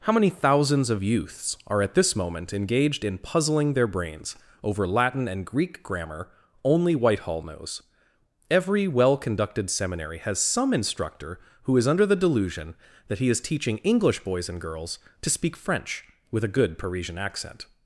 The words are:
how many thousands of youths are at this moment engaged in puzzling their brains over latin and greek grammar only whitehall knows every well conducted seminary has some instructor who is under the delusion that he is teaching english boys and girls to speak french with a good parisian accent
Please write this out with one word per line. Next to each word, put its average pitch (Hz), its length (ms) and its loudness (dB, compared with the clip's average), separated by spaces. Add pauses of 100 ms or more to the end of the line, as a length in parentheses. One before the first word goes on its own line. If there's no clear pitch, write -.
how 220 80 2
many 214 180 6
thousands 139 580 4
of 104 140 0
youths 98 540 -2 (100)
are 104 160 2
at 98 100 -2
this 185 220 4
moment 87 380 -4
engaged 117 520 0
in 95 140 -4
puzzling 151 540 0
their 127 120 4
brains 87 500 -6 (280)
over 101 240 0
latin 123 400 0
and 92 180 -6
greek 170 380 -4
grammar 82 480 -8 (320)
only 170 320 4
whitehall 104 480 0
knows - 400 -12 (680)
every 190 380 2
well 131 280 6
conducted 104 540 -2
seminary 82 480 -4
has 98 240 -4
some 262 320 0
instructor 87 680 -4 (240)
who 131 140 4
is 120 100 4
under 180 200 4
the 202 80 4
delusion 98 580 0 (360)
that 101 100 -4
he 131 100 2
is 113 100 2
teaching 123 440 -2
english 208 380 2
boys 92 280 -4
and 87 100 -8
girls 80 380 -8 (240)
to - 80 -2
speak - 260 -2
french - 560 -6 (200)
with 110 120 0
a 104 120 -4
good 95 240 2
parisian 90 400 -6
accent - 480 -10 (180)